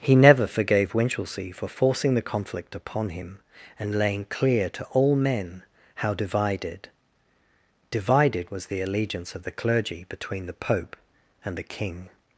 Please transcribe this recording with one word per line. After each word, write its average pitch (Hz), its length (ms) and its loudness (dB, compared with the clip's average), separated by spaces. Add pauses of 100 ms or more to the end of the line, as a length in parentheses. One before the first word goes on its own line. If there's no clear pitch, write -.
He 135 140 6
never 131 320 8
forgave 101 480 2
Winchelsea 101 560 -2
for 92 180 -8
forcing 131 460 0
the 113 80 2
conflict - 500 -6
upon 107 360 -6
him 87 280 -10 (400)
and 104 200 -4
laying 101 280 0
clear 120 460 0
to - 140 -12
all 139 300 4
men 104 460 -2 (340)
how 107 200 -2
divided 98 720 -2 (1000)
divided 120 580 2
was 95 180 -10
the 98 140 -4
allegiance 98 540 -4
of 87 100 -12
the - 80 -6
clergy 110 560 -2
between - 400 -8
the 87 60 -10
pope - 420 -2 (500)
and 92 120 -6
the 87 80 -8
king. 92 440 -10 (280)